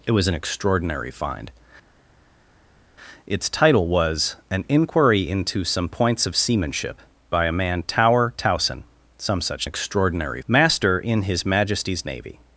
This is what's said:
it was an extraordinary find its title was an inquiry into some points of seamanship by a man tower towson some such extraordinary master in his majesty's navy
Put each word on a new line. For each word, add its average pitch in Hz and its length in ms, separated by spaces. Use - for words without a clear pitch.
it 120 40
was 98 160
an 95 60
extraordinary 80 760
find 64 400
its 95 220
title 131 380
was 82 500
an 95 200
inquiry 135 600
into 92 360
some 87 240
points - 380
of 90 100
seamanship 76 640
by 85 160
a 82 80
man 90 300
tower 120 540
towson 82 460
some 92 200
such - 260
extraordinary 82 800
master 113 540
in 113 220
his 92 240
majesty's 98 580
navy 64 360